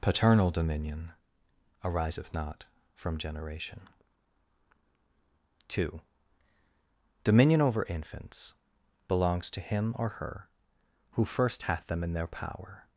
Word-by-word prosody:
Paternal 110 -3 +6
dominion 80 -1 -3 0.7
ariseth 85 -2 -1
not 80 -2 -6 0.3
from 80 -3 -5
generation. 80 +1 -8 1.9
Two. - - -2 1.2
Dominion 135 +9 +8
over 125 -6 +3
infants 80 -2 -5 0.5
belongs 90 -1 +2
to 95 - -5
him 105 +4 -1
or 115 -2 -2
her - - -9 0.6
who 115 - +2
first 125 +3 +1
hath - - -3
them 85 +1 -3
in 85 0 -3
their 85 0 -2
power. - - -11
85 Hz, 100 wpm, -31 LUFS, 80-110 Hz, 1.9 s, Dominion